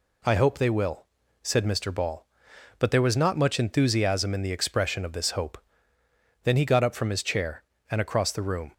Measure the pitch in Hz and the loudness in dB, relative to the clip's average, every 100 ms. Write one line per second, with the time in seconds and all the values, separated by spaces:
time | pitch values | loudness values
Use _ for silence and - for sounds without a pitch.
0 | _ _ - 104 139 - 123 107 95 - | _ _ 0 4 2 2 0 0 -2 -4
1 | _ _ _ _ - 123 104 95 98 92 | _ _ _ _ 0 0 2 -2 -4 -4
2 | 85 80 _ _ _ - - _ 123 131 | -4 -6 _ _ _ -20 -20 _ 2 2
3 | 127 120 165 156 143 - 113 - 135 110 | 2 2 2 2 0 0 -2 2 2 2
4 | 101 98 101 98 98 92 - 113 95 - | 2 0 -2 -2 -4 -4 -2 -2 -2 -4
5 | 90 85 - - 80 - _ _ _ _ | -6 -4 -4 -4 -6 -10 _ _ _ _
6 | _ _ _ _ - 127 143 127 120 - | _ _ _ _ 0 0 4 4 2 0
7 | 110 98 - 107 85 - _ _ _ 110 | -2 -2 -2 -2 -4 -8 _ _ _ -4
8 | 104 117 101 - 98 90 80 | 0 0 0 -4 -4 -4 -6